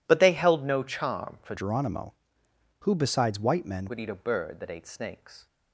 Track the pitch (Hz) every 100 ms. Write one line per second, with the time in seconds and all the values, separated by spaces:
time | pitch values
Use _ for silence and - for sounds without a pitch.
0 | - 160 185 156 175 160 139 139 135 -
1 | 143 98 - - - 104 98 117 135 -
2 | - _ _ _ _ _ _ _ - 185
3 | 139 - 117 101 110 175 - 95 95 113
4 | 107 95 120 110 80 85 90 85 - -
5 | 110 - - - _ _ _